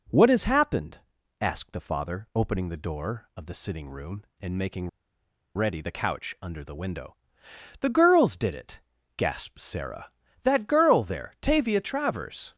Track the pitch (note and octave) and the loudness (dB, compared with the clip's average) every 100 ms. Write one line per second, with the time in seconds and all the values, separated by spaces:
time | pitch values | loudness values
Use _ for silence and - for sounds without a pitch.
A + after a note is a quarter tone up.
0 | - B2+ A#3+ B3 - C#4 D4+ A2+ D#2 - | 2 6 8 6 4 2 2 -2 -4 -16
1 | _ _ _ _ G2+ - - - - D2 | _ _ _ _ -4 -4 -10 -12 -4 -4
2 | D2+ F2+ A2 A2+ A2 F#2+ F2+ D#2+ E2 D2+ | -4 -8 -4 -2 -2 -2 -4 -6 -6 -6
3 | E2 A#2 _ - D#2 E2 - D#2+ C#2+ C#2 | -6 -8 _ -16 -12 -8 -6 -8 -10 -12
4 | D2+ G#2 _ _ F#2 F#2 F#2+ F#2+ F2 _ | -10 -12 _ _ -6 -4 -4 -4 -8 _
5 | _ _ _ _ _ F#3+ - E2 A2+ - | _ _ _ _ _ -2 -2 -2 -8 -4
6 | G2 D2 - - F#2 D#2+ C#2+ D2 F#2 D#2+ | -4 -4 -10 -12 -10 -10 -10 -8 -6 -6
7 | B1+ _ _ _ - - - - C4+ A#3+ | -10 _ _ _ -20 -20 -20 -4 0 6
8 | F4 F4+ G3+ - G#2+ C#2+ - - _ _ | 8 8 6 2 -2 -4 -14 -20 _ _
9 | _ - E2+ - - - - E2+ C2+ G1+ | _ -2 -2 -2 -12 -14 -10 -8 -8 -12
10 | - _ _ _ B3+ C4+ G#3+ D4 E4 F3+ | -16 _ _ _ 0 0 2 4 6 6
11 | F2 D2 A#1 _ - D#4 A3+ G3+ - C#4 | 2 -6 -8 _ 2 2 2 -2 -2 -4
12 | C#4+ A2+ C2 - - | -4 -4 -10 -10 -12